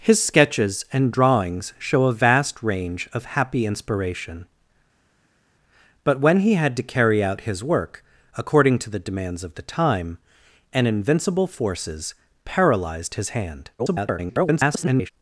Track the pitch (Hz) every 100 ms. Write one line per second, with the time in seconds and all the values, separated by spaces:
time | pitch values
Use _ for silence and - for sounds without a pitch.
0 | - 220 - 160 143 - 104 95 - 135
1 | 131 120 131 123 90 90 - - - 135
2 | 131 113 120 127 143 - 110 95 90 87
3 | - 120 - - 131 131 107 104 - 101
4 | 92 87 - 85 90 _ _ _ _ _
5 | _ _ _ _ _ _ _ _ _ _
6 | - 135 147 190 202 196 147 123 127 135
7 | 113 107 98 98 - 92 127 151 82 -
8 | _ _ _ - - 151 135 120 - 101
9 | 90 95 92 87 90 92 - - 165 98
10 | 85 85 _ _ _ _ _ 131 120 107
11 | 101 165 - 180 185 - 107 90 - 78
12 | 78 - _ _ - - 180 107 85 80
13 | 87 - 101 117 90 71 - _ - 170
14 | 101 87 87 147 175 156 139 - 135 127
15 | 95 _